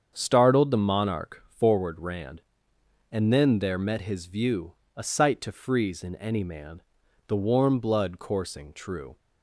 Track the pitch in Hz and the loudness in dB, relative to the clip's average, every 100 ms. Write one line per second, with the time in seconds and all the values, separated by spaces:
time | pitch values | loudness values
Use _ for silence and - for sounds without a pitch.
0 | _ - - 127 127 135 147 117 101 101 | _ -10 2 6 8 6 4 2 2 0
1 | 101 82 - - _ - 117 104 90 80 | 0 -4 -8 -16 _ 2 4 4 0 -6
2 | 85 87 69 80 _ _ _ _ _ _ | -8 -8 -12 -16 _ _ _ _ _ _
3 | _ 110 107 131 147 107 95 92 98 110 | _ 0 4 4 4 2 0 -2 -4 -4
4 | 90 95 85 98 120 101 82 _ _ - | -6 -8 -6 -2 -2 -2 -6 _ _ -12
5 | - - 147 123 - - - 127 101 85 | -8 0 0 0 -8 -12 -2 0 0 -4
6 | 90 90 107 110 90 80 73 85 _ _ | -10 -8 -4 -4 -4 -8 -14 -18 _ _
7 | _ _ - 104 101 123 135 131 113 107 | _ _ -4 -2 2 2 4 2 2 0
8 | 95 87 - 101 87 - 73 - - 85 | 0 -6 -4 -4 -4 -12 -16 -16 -10 -10
9 | 65 - _ _ | -10 -18 _ _